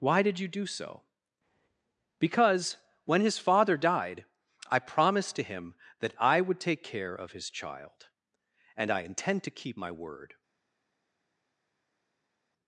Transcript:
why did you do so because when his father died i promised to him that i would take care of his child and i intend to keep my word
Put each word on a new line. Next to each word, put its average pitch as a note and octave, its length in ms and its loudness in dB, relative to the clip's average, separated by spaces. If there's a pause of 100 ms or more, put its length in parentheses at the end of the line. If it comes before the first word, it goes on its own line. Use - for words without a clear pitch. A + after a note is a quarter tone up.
why D#3+ 220 4
did G3 160 0
you F#3+ 80 -6
do G3 180 -6
so - 380 -12 (1120)
because F#3+ 600 2 (280)
when E3+ 160 4
his G#3+ 160 2
father G3 400 4
died A#2+ 480 0 (460)
i B2+ 80 4
promised F#3 560 2
to C#3 80 -4
him F2+ 320 -10 (240)
that - 200 -2
i C#3+ 220 6
would F#3 180 -2
take E3+ 240 -2
care F#2+ 300 -6
of F#2+ 200 -12
his - 180 -12
child C#2+ 580 -12 (680)
and G#2+ 140 -4
i G2 120 2
intend F3 420 -4
to D3 80 -8
keep - 260 -12
my F#2 160 -8
word D#2 460 -14 (2250)